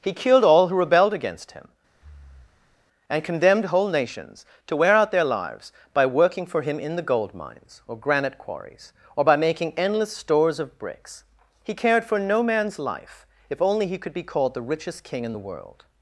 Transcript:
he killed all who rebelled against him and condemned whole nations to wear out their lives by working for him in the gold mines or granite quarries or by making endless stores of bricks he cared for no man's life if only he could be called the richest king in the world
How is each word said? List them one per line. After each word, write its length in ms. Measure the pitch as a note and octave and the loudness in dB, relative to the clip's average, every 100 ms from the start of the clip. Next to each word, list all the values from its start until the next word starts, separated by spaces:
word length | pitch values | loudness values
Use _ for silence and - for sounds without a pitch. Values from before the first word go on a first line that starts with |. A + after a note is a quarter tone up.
he 100 | G3 | -8
killed 300 | F#3 B3+ C4 | -4 4 6
all 260 | G#3 D#3 F3+ | 8 6 6
who 60 | |
rebelled 380 | F#3 E3+ E3+ G3+ | 0 4 4 4
against 380 | G3+ A#2 E2 - | 0 -8 -10 -18
him 160 | - - _ _ _ - - - - - _ _ _ _ _ _ | -20 -20 _ _ _ -20 -20 -20 -20 -20 _ _ _ _ _ _
and 160 | D3+ | -6
condemned 420 | D#3 E3 F3+ G#3 F#3 | -4 2 4 4 2
whole 240 | F3 G3+ | 0 0
nations 540 | D#3 A#2+ - C#2+ G1+ - _ - | -2 -4 -10 -16 -20 -20 _ -6
to 100 | D3+ | 0
wear 200 | F3 G#3+ | 4 4
out 160 | G#3 | 4
their 120 | F#3 | 0
lives 480 | D3+ A2 E2 G#1+ - _ _ | 0 -2 -4 -12 -20 _ _
by 140 | C#3+ C3 | 0 2
working 400 | B2+ F3 F3+ F3 | 4 2 2 -6
for 160 | E3 | -4
him 160 | C#3+ D3 | -4 -6
in 160 | C#3+ E3+ | -6 -6
the 60 | |
gold 280 | D3 A#2+ G2 | -2 -2 -2
mines 480 | F2+ C#2+ A1+ _ - - | -10 -16 -18 _ -20 -16
or 100 | A2+ | -10
granite 440 | C3 C#3+ C#3 - | -2 -2 -2 -8
quarries 520 | - E2 - - - _ _ - | -12 -12 -14 -20 -20 _ _ 2
or 80 | |
by 120 | D3 D3 | 4 6
making 380 | D#3+ D#3+ E3 D#3 | 2 0 -4 -2
endless 380 | F#3 G#3+ G#3+ - | -2 -2 -4 -8
stores 400 | - D3+ D#3+ D#3 | 0 2 2 -2
of 220 | C#3 _ | -10 _
bricks 440 | G2 - - - _ _ _ _ | -14 -14 -18 -20 _ _ _ _
he 120 | - G#3 | -12 -2
cared 280 | A#3 A3+ | 0 0
for 140 | A3+ G#3 | 0 -4
no 240 | G3 A3 | 0 0
man's 380 | A#3 A3 G#3 G3 | 0 -2 -4 -6
life 480 | C3+ D#2+ - - _ _ _ | -8 -8 -14 -20 _ _ _
if 100 | C#3+ | -2
only 240 | F#3+ G#3 F#3+ | 0 0 -2
he 140 | F#3 | -4
could 140 | F3+ | -8
be 100 | C#3 | -10
called 320 | B2 D#3+ C3 B2+ | -6 -2 -2 -4
the 100 | A#2+ | -6
richest 380 | D#3 F3+ - | -8 -8 -14
king 200 | - C3 | -10 -8
in 100 | A#2 | -8
the 120 | A2 | -8
world 400 | G2 D#2+ G1+ _ _ _ | -10 -14 -16 _ _ _